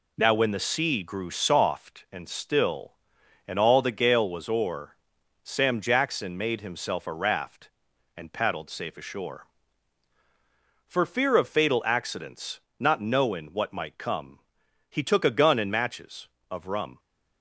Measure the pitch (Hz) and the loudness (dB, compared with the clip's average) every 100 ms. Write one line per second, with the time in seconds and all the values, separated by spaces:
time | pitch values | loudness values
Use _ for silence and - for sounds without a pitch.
0 | _ - 113 110 113 98 - - 165 123 | _ 2 4 6 2 2 -4 -2 -2 -2
1 | 85 98 90 - - 143 92 71 - - | -4 -6 -6 -4 2 4 4 0 -12 -20
2 | _ 117 - - - 147 104 76 - _ | _ -14 -12 -12 -2 0 0 -2 -12 _
3 | _ _ _ _ - 95 113 131 127 104 | _ _ _ _ -6 2 6 6 4 2
4 | 120 120 104 87 82 113 98 76 73 _ | 2 4 2 -4 -4 -2 -2 -4 -10 _
5 | _ _ _ _ - - 135 117 107 123 | _ _ _ _ -8 0 0 0 2 2
6 | 139 - 98 90 110 113 98 85 - 90 | 2 -4 -8 -6 -4 -4 -8 -10 -6 -4
7 | - 82 101 90 69 _ - _ _ _ | -6 -2 0 0 -4 _ -20 _ _ _
8 | _ - 85 - 113 82 78 - 82 90 | _ -16 -14 -2 -2 -2 -8 -10 -10 -10
9 | - 98 85 67 - _ _ _ _ _ | -10 -8 -8 -10 -16 _ _ _ _ _
10 | _ _ _ _ _ _ _ _ _ 180 | _ _ _ _ _ _ _ _ _ -2
11 | 170 240 269 226 123 156 156 123 110 120 | 0 0 4 4 4 2 2 2 2 0
12 | - 92 71 62 - - _ _ 135 156 | -2 -10 -10 -12 -14 -14 _ _ 0 2
13 | 104 131 131 87 78 92 101 95 80 - | 0 2 2 0 -4 -4 -4 -4 -8 -6
14 | 127 92 69 69 _ _ _ _ _ - | -4 -4 -6 -20 _ _ _ _ _ -6
15 | 135 202 151 117 156 127 101 107 120 - | 0 2 2 6 4 4 0 -2 -2 -6
16 | - - - _ _ 92 90 104 73 64 | -16 -18 -20 _ _ -10 -6 -6 -6 -12
17 | _ _ _ _ | _ _ _ _